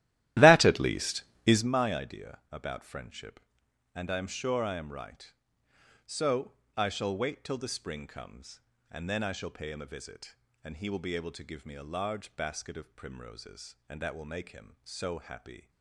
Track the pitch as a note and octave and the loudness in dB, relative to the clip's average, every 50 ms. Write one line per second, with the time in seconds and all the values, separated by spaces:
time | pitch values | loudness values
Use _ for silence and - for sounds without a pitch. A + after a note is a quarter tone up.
0 | _ _ _ _ _ _ _ A2+ C3 D#3+ E3+ E3 - G2+ - - C2 B1+ G1+ - | _ _ _ _ _ _ _ 12 12 12 12 12 10 8 8 6 0 0 0 -2
1 | - - - - - _ _ _ _ A2+ A2+ G#2 A2+ B2 C3 C3 B2 A2+ F2 C#2 | -4 -6 -6 -8 -10 _ _ _ _ 6 6 8 6 0 0 2 0 0 0 -4
2 | C2+ A#1+ - G1+ G1+ - - - _ _ D2+ D2+ - D2 B1+ A1 - - - C#2+ | -4 -6 -10 -14 -14 -16 -16 -20 _ _ -14 -8 -6 -6 -6 -6 -10 -12 -12 -12
3 | B1 A1+ - - - G#1 - - _ _ _ _ _ _ _ _ _ _ _ F2+ | -12 -12 -14 -14 -14 -14 -16 -18 _ _ _ _ _ _ _ _ _ _ _ -8
4 | F2+ F2 F#2 F#2 F#2+ G2 - - - B2+ B2+ B2 A2+ G#2 F#2 E2+ D#2 D2 C#2+ C#2 | -4 -2 -2 -2 -4 -6 -6 -4 -2 0 0 0 0 0 -2 -4 -6 -8 -8 -10
5 | A#1 G1+ - - - - _ _ _ _ _ _ _ _ _ _ - - - - | -10 -12 -14 -20 -20 -20 _ _ _ _ _ _ _ _ _ _ -20 -20 -20 -20
6 | _ - - - D#3+ D3 B2+ B2+ - - _ _ _ _ _ G#2+ G#2 G2 - - | _ -12 -4 0 2 2 2 2 0 -6 _ _ _ _ _ 0 0 0 0 -2
7 | G#2+ G2+ G2 F#2+ A#2+ C#3+ - - _ - C#3 B2 B2+ A#2+ - - - F2 D#2 D2 | -2 -2 0 0 -2 -4 -4 -8 _ -6 -6 -6 -4 -8 -8 -8 -8 -8 -8 -8
8 | C#2+ - - C#2 A#1 G1+ A1 B1 C#2 - - - _ _ _ _ _ _ - D#2 | -10 -12 -14 -14 -14 -14 -16 -20 -18 -20 -20 -20 _ _ _ _ _ _ -10 -8
9 | E2+ F2+ G2+ G#2+ G#2+ G2 F#2 - - E2+ - - D#2 D2+ D2+ D2+ D2 C#2+ D#2 C#2 | -4 -2 -2 -2 -2 -2 -4 -6 -8 -10 -8 -8 -10 -8 -8 -10 -10 -12 -12 -14
10 | - - G1+ - - - - _ _ _ _ _ - D#2+ D#2 D#2 G2+ G#2 G2 F#2+ | -14 -14 -16 -18 -18 -20 -20 _ _ _ _ _ -14 -14 -10 -8 -6 -4 -4 -4
11 | E2 F2+ F2 E2+ E2 E2+ D#2 - D2 D#2 E2 D2 - D2+ C#2+ C#2+ C#2+ D2+ E2+ F2+ | -4 -2 -4 -4 -4 -6 -10 -10 -12 -12 -12 -12 -12 -14 -14 -12 -10 -6 -4 -4
12 | G2 G#2 A2 G#2 - - _ - D#2 D2+ D2+ - - - D#2+ D#2+ D2+ _ _ - | -4 -4 -4 -6 -10 -14 _ -6 -6 -6 -6 -8 -12 -10 -12 -12 -14 _ _ -14
13 | - D2 C2 B1 A#1+ A#1 A1 A1+ - - G1+ - - - - _ _ _ C#2+ D2+ | -14 -12 -12 -12 -14 -14 -16 -16 -18 -18 -18 -18 -18 -18 -20 _ _ _ -10 -6
14 | E2 D#2+ C2+ D#2+ D2+ D2+ D#2+ F2+ F2+ - - - G#1+ G1+ - _ _ - - - | -6 -6 -6 -8 -10 -8 -8 -8 -8 -10 -16 -18 -20 -20 -20 _ _ -16 -10 -6
15 | G2 F2+ E2+ D#2+ - - B1+ - _ C2+ A#1+ - - _ _ _ | -4 -4 -4 -6 -8 -12 -14 -14 _ -18 -18 -18 -20 _ _ _